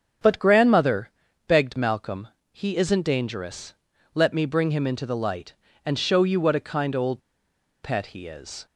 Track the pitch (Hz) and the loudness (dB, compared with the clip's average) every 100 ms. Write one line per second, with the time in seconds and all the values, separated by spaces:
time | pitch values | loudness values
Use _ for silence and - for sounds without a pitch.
0 | _ _ 220 - 190 208 240 196 139 101 | _ _ 2 2 4 6 6 4 4 -2
1 | 120 _ _ _ - 160 135 131 120 110 | -4 _ _ _ 2 2 2 -2 -2 -2
2 | - 95 107 _ _ - 202 170 185 196 | -4 -10 -10 _ _ -8 -4 -2 0 0
3 | 165 131 120 110 90 - - _ _ _ | 0 -2 -4 -8 -10 -12 -18 _ _ _
4 | _ 156 160 160 151 160 160 151 135 127 | _ 0 0 2 -2 0 0 0 -2 -4
5 | 120 120 110 90 - _ _ _ - 143 | -4 -4 -4 -6 -12 _ _ _ -6 -4
6 | - 185 185 190 160 147 - 151 143 131 | 0 2 2 2 0 0 -4 -4 -4 -2
7 | 127 127 _ _ _ _ _ _ - 113 | -4 -6 _ _ _ _ _ _ -6 -6
8 | - 95 85 76 67 - - | -6 -14 -14 -16 -16 -18 -18